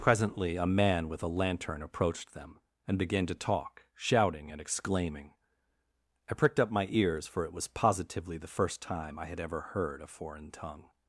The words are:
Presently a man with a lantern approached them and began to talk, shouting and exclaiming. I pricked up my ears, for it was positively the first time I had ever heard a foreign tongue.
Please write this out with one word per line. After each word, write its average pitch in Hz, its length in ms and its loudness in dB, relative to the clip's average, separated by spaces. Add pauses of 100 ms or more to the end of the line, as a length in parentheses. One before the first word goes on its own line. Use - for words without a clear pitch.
Presently 104 540 2
a 87 100 0
man 92 440 4
with 80 120 -6
a 87 60 -2
lantern 87 560 -2
approached - 500 -2
them 73 260 -16 (280)
and 98 100 0
began 92 300 0
to 87 80 -4
talk, - 480 -2 (100)
shouting 80 580 2
and 76 80 -10
exclaiming. 78 760 -4 (920)
I - 60 -4
pricked - 260 4
up 110 120 4
my 101 180 2
ears, 90 380 4
for 85 180 -2
it 80 80 -10
was 87 140 -6
positively 90 720 0
the 80 80 -12
first - 340 0
time 78 380 -8
I 82 80 -8
had 82 160 -8
ever 80 180 -4
heard 76 400 -4
a 76 80 -14
foreign 76 440 -12
tongue. 76 380 -14 (200)